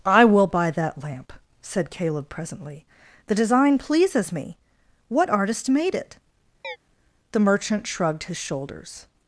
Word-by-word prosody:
"I 215 Hz, +5 st, +8 dB
will 205 Hz, -3 st, +6 dB
buy 175 Hz, -3 st, 0 dB
that 155 Hz, -2 st, -5 dB
lamp," 135 Hz, -4 st, -12 dB, 0.3 s
said 170 Hz, +8 st, -5 dB
Caleb 155 Hz, -5 st, -5 dB
presently. 155 Hz, -2 st, -13 dB, 0.4 s
"The 215 Hz, -, 0 dB
design 250 Hz, +6 st, +4 dB
pleases 300 Hz, -, +1 dB
me. 160 Hz, +1 st, -9 dB, 0.5 s
What 335 Hz, +9 st, +2 dB
artist 225 Hz, +4 st, -1 dB
made 315 Hz, +8 st, +1 dB
it?" -, -, -7 dB, 1.1 s
The 225 Hz, -, -1 dB
merchant 205 Hz, +1 st, +1 dB
shrugged 160 Hz, -4 st, -3 dB
his 175 Hz, -2 st, -9 dB
shoulders. 140 Hz, -3 st, -10 dB
195 Hz, 135 wpm, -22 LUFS, 155-230 Hz, 1.1 s, I